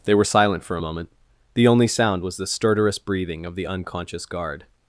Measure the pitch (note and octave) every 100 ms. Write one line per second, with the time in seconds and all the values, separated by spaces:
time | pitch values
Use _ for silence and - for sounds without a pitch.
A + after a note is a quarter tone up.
0 | - G#2 G#2 G#2+ G#2 E2+ - F2 E2 D#2+
1 | E2+ _ _ _ _ - A#2+ A#2+ A#2 -
2 | A2+ F#2+ F2+ - F#2 - A2+ G#2+ G#2+ -
3 | - F#2+ F2 D#2+ E2+ F2 E2 F#2 F2 F2+
4 | F2 F2 - F2 E2 D2 - _